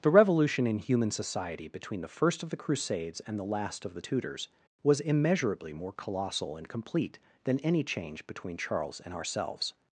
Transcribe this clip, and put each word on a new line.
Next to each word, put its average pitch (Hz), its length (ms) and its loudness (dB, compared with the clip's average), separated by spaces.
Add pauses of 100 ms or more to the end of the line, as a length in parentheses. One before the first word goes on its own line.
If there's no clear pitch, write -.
The 156 80 6
revolution 160 560 8
in 110 140 2
human 117 320 2
society 87 560 -6
between 92 340 -8
the 80 60 -8
first - 340 2
of 165 80 -8
the 160 80 -6
Crusades 85 640 -4
and 110 160 -6
the 98 80 -4
last 104 400 -4
of 92 80 -6
the 87 80 -8
Tudors 98 480 -4 (340)
was 143 200 4
immeasurably 147 720 2
more 87 180 -8
colossal 92 680 -6
and 80 120 -12
complete 117 500 -4 (240)
than 131 180 2
any 160 220 2
change 78 460 -6
between 87 280 -8
Charles 80 440 -4
and 90 120 -12
ourselves. - 600 -6 (180)